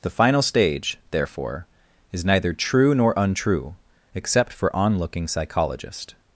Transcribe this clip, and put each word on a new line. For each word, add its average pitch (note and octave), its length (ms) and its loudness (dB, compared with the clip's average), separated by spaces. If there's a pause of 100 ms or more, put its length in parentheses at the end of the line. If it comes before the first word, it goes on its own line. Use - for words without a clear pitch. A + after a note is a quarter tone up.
The F#2 80 -6
final C3 320 2
stage, E2 580 0 (120)
therefore, C#2+ 560 -4 (440)
is F2 140 -8
neither F#2 280 2
true C3+ 420 2
nor A#2 200 4
untrue, F#2+ 600 0 (400)
except - 360 0
for - 240 -2
onlooking F#2 520 0
psychologist. - 880 -4 (200)